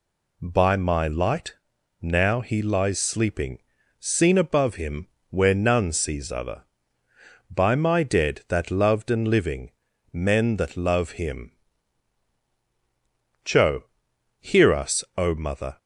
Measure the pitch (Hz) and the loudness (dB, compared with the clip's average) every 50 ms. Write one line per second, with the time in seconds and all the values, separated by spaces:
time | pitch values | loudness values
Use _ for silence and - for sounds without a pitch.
0 | _ _ _ _ _ _ _ _ 92 87 87 95 90 95 98 98 90 87 85 82 | _ _ _ _ _ _ _ _ -12 -2 2 2 4 4 2 2 0 0 0 0
1 | 80 80 76 82 87 104 143 170 - - - _ _ _ _ _ _ _ _ _ | 0 -2 0 0 0 -2 -2 -4 -8 -14 -20 _ _ _ _ _ _ _ _ _
2 | 90 85 85 87 92 101 113 123 120 - 113 107 104 107 104 92 95 101 95 - | -6 -2 0 2 2 2 0 -2 -4 -4 -4 -4 -2 -2 -2 0 0 -2 -2 -4
3 | - - - 107 113 104 - - 73 65 62 - _ _ _ _ _ _ _ _ | -6 -6 -2 -2 -2 -2 -2 -6 -8 -8 -8 -14 _ _ _ _ _ _ _ _
4 | - - - - 170 175 185 190 180 - - 147 139 123 - 85 80 73 71 73 | -8 -6 0 2 4 4 4 4 2 2 0 0 0 0 -2 -6 -8 -6 -6 -8
5 | - _ _ _ _ _ - 92 95 95 98 98 104 117 120 120 101 85 82 - | -10 _ _ _ _ _ 0 2 4 4 4 4 2 2 2 2 0 0 -2 -4
6 | - - 78 71 67 - 62 62 62 62 52 - _ _ _ _ _ _ _ _ | -4 -4 -6 -8 -6 -8 -8 -8 -6 -8 -10 -12 _ _ _ _ _ _ _ _
7 | _ _ _ _ - - - _ _ _ - - 92 104 120 143 160 165 170 175 | _ _ _ _ -20 -20 -20 _ _ _ -2 0 2 2 2 2 0 0 0 0
8 | 160 127 - 87 76 73 71 - _ _ 92 87 87 - 92 95 104 107 110 107 | 0 2 2 2 2 0 -2 -8 _ _ -2 -2 -2 -2 -2 0 2 2 2 0
9 | - - 120 113 113 110 113 110 87 82 69 64 62 - _ _ _ _ _ _ | 0 -2 -2 0 0 2 0 0 0 -2 -6 -6 -10 -16 _ _ _ _ _ _
10 | _ _ - 85 90 98 104 110 113 117 113 92 85 78 - 92 87 87 87 90 | _ _ -6 -2 0 2 2 2 2 2 0 0 -2 -4 -4 -4 -2 0 0 0
11 | 87 - - - 87 76 65 65 58 - _ _ _ _ _ _ _ _ _ _ | -2 -4 -6 -8 -8 -6 -8 -10 -14 -18 _ _ _ _ _ _ _ _ _ _
12 | _ _ _ _ _ _ _ _ _ _ _ _ _ _ _ _ _ _ _ _ | _ _ _ _ _ _ _ _ _ _ _ _ _ _ _ _ _ _ _ _
13 | _ _ _ _ _ _ _ _ _ - - 143 104 78 71 65 - _ _ _ | _ _ _ _ _ _ _ _ _ 0 2 4 4 4 0 -4 -8 _ _ _
14 | _ _ _ _ _ _ _ _ - - - 196 160 107 78 71 69 - - - | _ _ _ _ _ _ _ _ -10 2 6 6 6 6 4 2 -2 -4 -6 -6
15 | - _ _ - 90 87 82 78 76 73 67 - - 67 - _ _ | -6 _ _ -2 -2 -2 -2 -2 -4 -8 -6 -6 -10 -12 -12 _ _